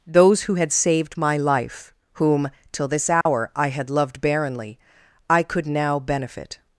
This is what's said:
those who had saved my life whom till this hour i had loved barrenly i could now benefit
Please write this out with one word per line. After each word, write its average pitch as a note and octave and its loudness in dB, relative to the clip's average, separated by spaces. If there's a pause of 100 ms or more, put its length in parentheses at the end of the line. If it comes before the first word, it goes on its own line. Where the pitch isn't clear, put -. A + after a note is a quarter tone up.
those F#3 6
who G3+ -2
had E3 0
saved D#3+ 0
my D3+ 0
life C#3 -2 (200)
whom D3 0 (220)
till C#3+ -4
this D3 -4
hour D#3 0
i C#3+ 0
had C3+ -6
loved C#3 -2
barrenly C3+ -4 (500)
i E3+ 4
could E3+ -4
now D3 0
benefit C3+ -8 (180)